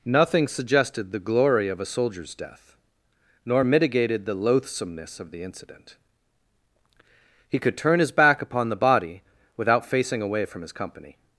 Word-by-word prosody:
Nothing 155 +5 +3
suggested 125 -6 -1
the 110 - -6
glory 110 +2 +2
of 95 -1 -6
a 100 - -6
soldier's 95 -12 -5
death - - -16 0.7
nor 125 +3 +2
mitigated 125 -7 +1
the - - -4
loathsomeness 95 - -3
of - - -14
the 85 - -13
incident. 90 0 -17 1.5
He - - -2
could - - -1
turn 165 +3 +2
his 155 -5 +1
back 150 -2 +6
upon 120 -1 -3
the 110 - -4
body 95 -7 +1 0.3
without 115 +1 +1
facing 130 -3 -2
away 105 +1 -3
from 90 - -15
his 80 0 -13
company. - - -13
120 Hz, 155 wpm, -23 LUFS, 100-135 Hz, 1.5 s, back